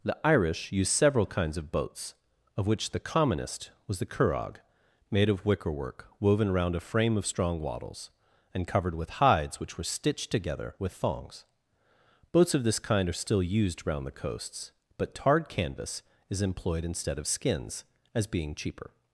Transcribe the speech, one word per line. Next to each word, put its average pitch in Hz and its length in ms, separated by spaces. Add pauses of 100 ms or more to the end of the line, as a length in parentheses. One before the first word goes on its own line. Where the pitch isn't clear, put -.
The - 200
Irish 110 480
used 95 200
several 135 360
kinds 80 300
of 76 140
boats, - 440 (420)
of 101 80
which 107 240
the - 100
commonest 110 720 (140)
was 101 140
the - 60
curragh, 65 500 (540)
made 104 180
of 98 160
wickerwork 76 640 (120)
woven 104 300
round 90 240
a 85 60
frame 113 380
of 98 80
strong 87 340
wattles, 60 500 (440)
and 92 120
covered 90 280
with 80 260
hides 85 400
which - 160
were - 160
stitched - 380
together 73 480
with 95 160
thongs. 71 500 (880)
Boats 170 220
of 139 100
this 110 160
kind 95 300
are - 140
still 101 180
used 92 440
round 73 200
the 67 60
coasts, - 600 (240)
but - 180
tarred 156 360
canvas - 520 (280)
is 95 100
employed 90 460
instead 82 320
of 73 100
skins, 64 560 (300)
as 110 120
being 76 280
cheaper. - 380 (220)